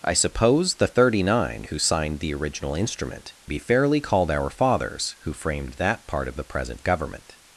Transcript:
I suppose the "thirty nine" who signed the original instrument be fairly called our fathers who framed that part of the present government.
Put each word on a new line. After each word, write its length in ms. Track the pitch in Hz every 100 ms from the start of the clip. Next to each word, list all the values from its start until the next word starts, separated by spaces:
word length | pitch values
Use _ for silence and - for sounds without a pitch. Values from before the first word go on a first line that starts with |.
I 100 | -
suppose 600 | 87 85 - 117 147 185
the 120 | - 98
"thirty 360 | - 123 110
nine" 420 | 92 117 69 55 53
who 80 | 76
signed 420 | - 82 76 76
the 120 | 80
original 400 | 71 76 - 69
instrument 640 | 76 104 - - - - - -
be 120 | 73
fairly 420 | - 123 143 151
called 300 | - 101 82
our 200 | 73 71
fathers 680 | - 131 101 60 71 - -
who 100 | 80
framed 420 | 73 82 73 67
that 320 | - 92 113 -
part 220 | 73 64
of 80 | 65
the 80 |
present 400 | - - 62 60
government. 540 | - 87 73 - - - -